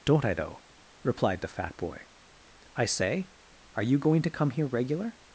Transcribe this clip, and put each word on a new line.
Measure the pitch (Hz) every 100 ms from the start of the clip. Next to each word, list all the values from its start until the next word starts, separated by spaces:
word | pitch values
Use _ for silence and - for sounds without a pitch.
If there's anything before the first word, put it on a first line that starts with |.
'Don't | - 147
I, | 123
though?' | 82 78 - - - - -
replied | 135 - 113 92
the | -
fat | - 87 -
boy. | 85 71 - - - - - - -
'I | -
say?' | 117 - 92 165 185 - - - -
''Are | -
you | 110 139
going | 147 160
to | 160
come | - 147
here | 127 143
regular? | 123 127 156 226 - -